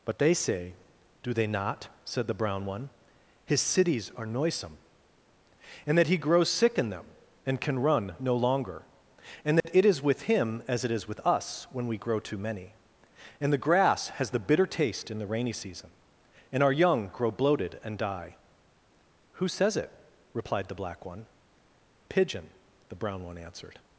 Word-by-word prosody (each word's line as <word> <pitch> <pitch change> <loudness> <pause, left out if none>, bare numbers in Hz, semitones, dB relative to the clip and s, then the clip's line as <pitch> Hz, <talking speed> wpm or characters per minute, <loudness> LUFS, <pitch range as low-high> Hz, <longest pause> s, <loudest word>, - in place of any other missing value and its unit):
"But 110 - -4
they 155 +4 +6
say, 90 - -2 0.5
do 125 - -2
they 115 -2 +1
not?" 100 -2 -3 0.2
said - - -3
the - - -1
brown 100 -3 -3
one, 100 +8 -7 0.6
"his - - +3
cities 165 - +2
are 115 - -8
noisome, 120 - -2 1.1
and 150 +2 +2
that 170 - +7
he 185 +3 +4
grows 170 +2 +4
sick 235 0 +4
in 115 - +1
them 90 -5 -12 0.3
and 130 -1 -1
can 135 -3 -1
run 125 - +2
no 130 -1 +1
longer, 125 -8 -1 0.6
and 150 +2 +3
that 165 0 +2
it 185 +2 +8
is 190 -10 +5
with 140 -2 +1
him 115 - +1
as 125 -2 -1
it 125 - -1
is 110 -4 -3
with 105 - -8
us - - 0
when 125 -2 -4
we 110 -2 -3
grow 110 0 -2
too 105 -1 -8
many, 100 -3 -7 0.6
and 145 0 +1
the 145 - +4
grass 170 +8 +4
has 135 -3 -3
the 120 - -1
bitter 150 - +4
taste 155 -9 -2
in 110 - -6
the 105 -2 -6
rainy 115 +2 -2
season, 100 -6 -10 0.6
and 135 +2 +3
our 140 - +6
young 160 - +4
grow 115 +3 -2
bloated 140 +6 +1
and 110 -2 -7
die." 90 -5 -5 0.9
"Who 185 - -2
says 195 +5 +1
it?" - - -3 0.4
replied - - -3
the - - -9
black - - -9
one. - - -13 0.8
"Pigeon," 135 - 0 0.4
the - - -13
brown 95 -1 -6
one 85 0 -13
answered. 85 +1 -15
120 Hz, 180 wpm, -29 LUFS, 105-150 Hz, 1.1 s, it